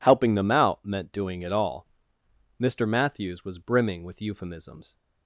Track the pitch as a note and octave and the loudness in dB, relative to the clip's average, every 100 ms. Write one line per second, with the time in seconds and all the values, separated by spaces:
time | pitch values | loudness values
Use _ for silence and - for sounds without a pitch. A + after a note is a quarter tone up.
0 | - C3 A#2+ G#2 G2 C3 A#2+ - G#2 G2 | 8 6 6 2 4 4 2 0 -6 -6
1 | E2+ G2+ F#2+ F2+ F2 G2+ G2 C2 _ _ | -6 -6 -6 -6 -4 -2 -2 -6 _ _
2 | _ _ _ _ _ _ B2 - A2 A2+ | _ _ _ _ _ _ -4 0 0 0
3 | C#3 - F#2+ F2 G2 F2+ - B2 A2+ F2 | -2 -4 -10 -8 -12 -14 0 2 2 -4
4 | E2+ - G#2+ G2 F2+ E2 - D2+ - _ | -12 -10 -8 -8 -10 -12 -16 -20 -20 _
5 | _ _ | _ _